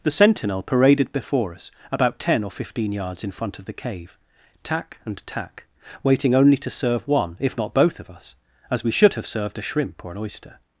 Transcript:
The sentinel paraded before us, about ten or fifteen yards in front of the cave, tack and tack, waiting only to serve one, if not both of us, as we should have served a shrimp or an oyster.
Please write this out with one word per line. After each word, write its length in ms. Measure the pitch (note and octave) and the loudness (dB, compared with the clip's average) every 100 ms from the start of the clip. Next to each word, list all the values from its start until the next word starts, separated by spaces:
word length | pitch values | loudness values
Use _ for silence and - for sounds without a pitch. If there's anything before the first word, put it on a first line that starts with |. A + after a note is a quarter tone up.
The 80 | D3+ | -2
sentinel 520 | - G#3 A3 G#2 F#2+ | 4 6 6 -2 -4
paraded 480 | - B2+ C3+ C#3+ C3+ | 0 4 6 6 2
before 420 | C3+ - C3+ F#2+ | -4 -2 -2 -2
us, 160 | E2 - _ - | -8 -18 _ -10
about 260 | C3+ B2 - | -2 -2 0
ten 260 | - C#3 | -2 0
or 60 | G2+ | -2
fifteen 420 | - A2+ - G#2+ | -8 -8 -4 -4
yards 320 | G2+ F#2 F2+ | -4 -6 -6
in 80 | G2+ | -8
front 280 | - - - | -6 -8 -8
of 60 | |
the 80 | F#2 | -14
cave, 440 | - B2+ F#2 E2+ _ _ _ _ _ | -10 -8 -8 -12 _ _ _ _ _
tack 360 | - D#3+ - - | -8 -8 -8 -12
and 160 | - G2+ - | -10 -10 -8
tack, 380 | - F2 - _ _ - - | -10 -10 -16 _ _ -20 -4
waiting 300 | C3+ C3+ C3 | 2 2 4
only 240 | B2+ C#3 C#3 | 6 6 4
to 120 | B2+ | -2
serve 380 | - B2 A#2+ - | -4 -2 -2 0
one, 280 | C#3+ F2 F2 | 0 0 -4
if 180 | C3+ - | -4 -4
not 160 | A2 | -2
both 260 | C3 E3 - | 2 2 0
of 100 | - | -16
us, 260 | F2 - - _ _ _ | -16 -20 -20 _ _ _
as 120 | A#2+ | -2
we 80 | A#2 | -2
should 240 | - G#3 | 4 4
have 120 | - - | 4 -6
served 320 | A2+ G#2 - | -6 -6 -6
a 20 | |
shrimp 420 | - D3 G#2 - | -6 -4 -4 -8
or 60 | F2+ | -12
an 60 | F#2 | -8
oyster. 440 | G#2+ - - - _ _ | -8 -10 -18 -20 _ _